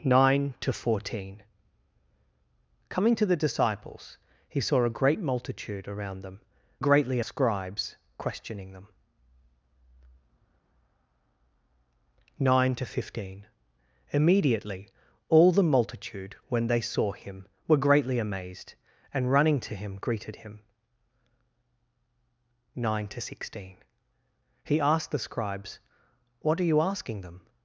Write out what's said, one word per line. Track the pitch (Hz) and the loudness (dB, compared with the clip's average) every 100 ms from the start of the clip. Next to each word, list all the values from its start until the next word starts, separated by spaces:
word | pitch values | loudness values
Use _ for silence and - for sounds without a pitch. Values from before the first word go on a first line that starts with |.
Nine | 135 127 135 139 143 - | 6 6 6 4 0 -2
to | - | -4
fourteen | - - 107 - 110 95 101 - _ _ _ _ _ _ _ _ _ _ _ _ _ _ | -2 -2 -2 -2 -8 -8 -14 -20 _ _ _ _ _ _ _ _ _ _ _ _ _ _
Coming | - 214 | 0 2
to | 226 | 2
the | 196 | 2
disciples, | 175 156 - 117 104 - - - - _ _ _ | 2 0 2 0 0 -10 -16 -18 -20 _ _ _
he | 139 | -4
saw | - 135 | 2 2
a | 120 | 2
great | 117 135 160 | 2 2 2
multitude | 165 123 - - - 101 95 | -2 -4 -4 -10 -8 -8 -6
around | 101 101 95 | -6 -6 -8
them, | 95 98 _ _ _ _ | -10 -14 _ _ _ _
greatly | 143 143 123 127 | 4 4 4 -2
scribes | 113 - 127 101 92 101 - - _ - | -2 0 0 0 -4 -8 -10 -14 _ -8
questioning | 123 - - 104 95 | -8 -8 -12 -12 -12
them. | 95 101 _ _ _ _ _ _ _ _ _ _ - - - _ _ _ _ _ _ _ _ _ _ _ _ _ _ _ _ _ _ _ _ _ _ | -16 -18 _ _ _ _ _ _ _ _ _ _ -20 -20 -20 _ _ _ _ _ _ _ _ _ _ _ _ _ _ _ _ _ _ _ _ _ _
Nine | 135 127 131 123 | 2 4 2 -2
to | |
fifteen | 123 - - - 95 98 - _ _ _ _ _ _ | -4 -6 -6 -10 -10 -12 -18 _ _ _ _ _ _
Immediately | 143 156 196 147 110 104 95 98 _ _ _ _ | 2 4 4 4 0 -2 -10 -12 _ _ _ _
all | 160 175 | 8 8
the | 175 | 6
multitude, | 170 135 110 107 - 101 98 - _ | 4 4 2 -4 -10 -10 -10 -14 _
when | 120 117 | -2 2
they | 120 | 0
saw | - - 107 | 0 -2 -2
him, | - - 95 - _ - | -2 -12 -14 -18 _ 2
were | 151 | 4
greatly | 143 143 123 123 | 6 4 4 -2
amazed, | 107 95 92 92 - - _ _ _ | 0 -4 -6 -14 -18 -20 _ _ _
and | 135 127 | -2 2
running | 135 156 143 | 4 4 2
to | - | -2
him | 98 101 95 | -8 -8 -6
greeted | - 113 - - | -4 -4 -6 -12
him. | 104 107 _ _ _ _ _ _ _ _ _ _ _ _ _ _ _ _ _ _ _ _ _ 131 | -14 -16 _ _ _ _ _ _ _ _ _ _ _ _ _ _ _ _ _ _ _ _ _ -4
Nine | 117 107 104 | -2 -2 -4
to | - | -8
sixteen | - - - 107 92 92 _ _ _ _ _ _ _ _ | -10 -12 -12 -12 -14 -18 _ _ _ _ _ _ _ _
He | - 156 | -2 0
asked | 147 156 - | 2 0 0
the | 139 - | -6 -4
scribes, | - 104 98 104 - _ _ _ _ _ _ | -6 -4 -6 -10 -18 _ _ _ _ _ _
"What | 156 165 | -2 0
are | 175 | 2
you | 151 | 2
asking | 175 196 - 107 | 0 -4 -8 -8
them?" | 90 90 _ _ | -10 -16 _ _